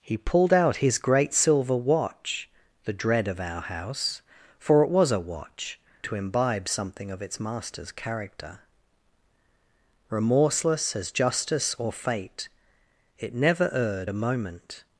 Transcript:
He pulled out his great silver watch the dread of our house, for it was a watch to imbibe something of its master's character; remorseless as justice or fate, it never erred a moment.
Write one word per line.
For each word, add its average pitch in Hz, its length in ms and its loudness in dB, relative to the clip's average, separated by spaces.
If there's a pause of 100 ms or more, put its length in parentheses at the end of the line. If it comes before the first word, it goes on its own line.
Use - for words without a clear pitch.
He - 160 -6
pulled 180 340 4
out 175 260 6
his 131 200 2
great 135 360 2
silver 135 420 4
watch 123 760 -2 (360)
the 107 80 -4
dread 110 340 0
of 92 120 -4
our 85 220 -6
house, 92 600 -6 (360)
for 151 260 6
it 147 60 2
was 175 220 4
a 104 80 2
watch 85 600 -10 (260)
to 110 100 -6
imbibe 101 520 -2
something 98 420 -6
of 95 120 -8
its - 180 -10
master's 110 520 -8
character; 98 680 -10 (1500)
remorseless 135 880 2
as 95 160 -6
justice - 640 -2
or 117 140 -2
fate, - 560 -6 (680)
it 113 160 -8
never 165 400 2
erred 101 360 -2
a 101 60 -4
moment. 104 720 -4 (160)